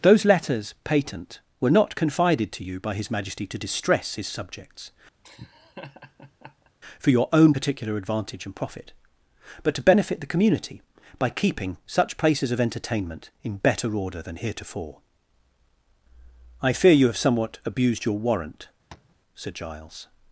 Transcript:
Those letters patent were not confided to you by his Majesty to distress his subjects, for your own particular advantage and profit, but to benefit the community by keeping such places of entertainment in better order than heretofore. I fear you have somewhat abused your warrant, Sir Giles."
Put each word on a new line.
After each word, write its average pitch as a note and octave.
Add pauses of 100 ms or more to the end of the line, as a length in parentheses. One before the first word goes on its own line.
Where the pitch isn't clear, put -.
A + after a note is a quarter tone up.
Those G#3
letters D3+ (100)
patent C#3 (180)
were B2
not G3
confided D#3
to -
you F#2
by G#2
his G#2
Majesty G2+
to -
distress -
his -
subjects, - (2000)
for -
your A#2+
own D#3
particular C3
advantage G#2
and G2
profit, - (720)
but -
to C3+
benefit -
the C#3+
community F3 (380)
by B2
keeping F#2+
such -
places C#3+
of A#2
entertainment G#2+ (140)
in G#2
better A2
order F#2
than E2+
heretofore. F#2 (1600)
I C3
fear F#3
you C3+
have A2+
somewhat A#2
abused A#2+
your G#2
warrant, G#2+ (640)
Sir -
Giles." D#2 (240)